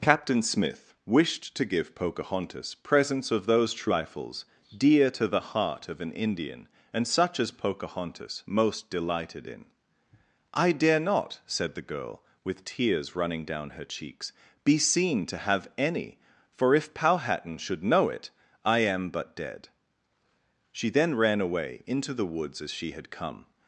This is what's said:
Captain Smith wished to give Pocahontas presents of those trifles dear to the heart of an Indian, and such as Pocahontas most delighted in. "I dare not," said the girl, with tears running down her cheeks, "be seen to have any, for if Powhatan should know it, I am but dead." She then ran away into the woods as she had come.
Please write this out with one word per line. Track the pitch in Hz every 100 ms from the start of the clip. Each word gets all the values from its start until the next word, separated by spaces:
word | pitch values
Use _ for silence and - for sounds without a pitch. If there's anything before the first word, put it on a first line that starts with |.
Captain | 151 151 - 120
Smith | 110 110 80 - _ _
wished | - 127 165 - -
to | -
give | 113 90 76
Pocahontas | - 87 - 78 95 90 67 -
presents | - - 147 139 135 131
of | 110
those | 95 113 113
trifles | - - 87 78 78 60 - - _ _
dear | 101 139 151 135
to | - 110
the | 98 -
heart | 113 90 69 -
of | 78
an | 82
Indian, | - 110 90 71 62 57 _ _
and | 113 120
such | - 175 -
as | 113
Pocahontas | - 101 95 90 - 87 - 58 -
most | - 104 110 - -
delighted | 90 85 85 82 80
in. | 58 52 - _ _ _ _ - _ _ _
"I | - 180
dare | 147 160 156
not," | 165 185 - -
said | - - 82
the | 82
girl, | 76 73 60 52 _ _
with | 92 92
tears | - - 120 82 69 87
running | 87 82
down | 78 76 73
her | 80
cheeks, | 73 - 73 - - _ - _
"be | - 151
seen | - 170 180 123 80
to | 87
have | 107 98 - -
any, | 147 160 65 - _ _ _
for | - 127
if | 147 -
Powhatan | - 160 180 123 87 85 80
should | - 87
know | 95 170 120
it, | 62 - _ _ _
I | 107 117
am | 107 92 92
but | 82 -
dead." | - 71 50 - _ _ _ _ _ _ _ _ _ _
She | - 117
then | 131 165
ran | 123 110 104
away | 92 87 71 64 -
into | 131 135
the | 123 92
woods | 82 76 69
as | 76
she | - 82
had | 76 71
come. | - 80 53 - _